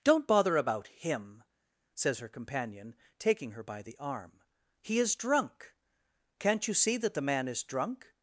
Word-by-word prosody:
"Don't 300 +1 +6
bother 200 -6 +6
about 110 -8 0
him!" 120 -9 -6 0.5
says - - 0
her - - -11
companion, 115 -3 -7 0.2
taking 220 - +1
her 115 +2 -12
by 105 -2 -11
the 115 - -15
arm. 130 - -9 0.4
"He 220 +2 -2
is 240 -2 +4
drunk; 270 +5 -1 0.6
can't 210 0 +2
you 215 - -1
see 220 +3 +6
that 225 -4 -2
the 145 -2 -2
man 135 -2 +1
is 120 - -2
drunk?" 240 - -5
145 Hz, 170 wpm, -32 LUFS, -, 0.6 s, Don't